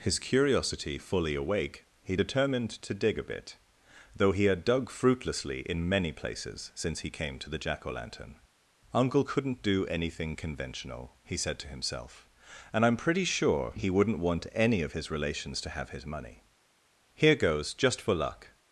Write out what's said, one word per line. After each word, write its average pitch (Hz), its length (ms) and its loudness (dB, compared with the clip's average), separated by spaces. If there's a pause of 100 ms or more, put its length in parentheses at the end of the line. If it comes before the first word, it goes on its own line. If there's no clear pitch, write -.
His - 160 0
curiosity 120 800 0
fully 80 380 0
awake, 73 500 -2 (160)
he 95 140 -4
determined 123 560 0 (140)
to 107 100 -6
dig 104 240 2
a - 60 -6
bit, - 340 -10 (580)
though 98 160 6
he 98 140 4
had 92 180 4
dug 123 260 4
fruitlessly 78 760 2
in 85 240 0
many 92 240 2
places - 600 -8
since - 280 -4
he 80 80 -6
came 71 280 -6
to - 120 -12
the 76 80 -4
Jack - 280 -4
o' 67 60 -6
Lantern. 58 460 -10 (560)
"Uncle 127 320 4
couldn't 135 360 -2
do 95 260 4
anything 82 500 -2
conventional," 65 840 -8
he - 140 -8
said 76 240 -4
to - 80 -12
himself, 64 640 -8 (420)
"and 110 140 4
I'm 120 100 6
pretty 170 300 0
sure 76 500 2
he 104 140 0
wouldn't 98 300 4
want 85 340 0
any 113 280 4
of 71 120 -4
his 78 180 -6
relations 73 520 -4
to - 100 -8
have 69 180 -6
his 71 160 -12
money. 71 380 -10 (720)
Here 156 200 6
goes, 78 380 2
just - 260 2
for - 140 0
luck!" 76 380 -2 (200)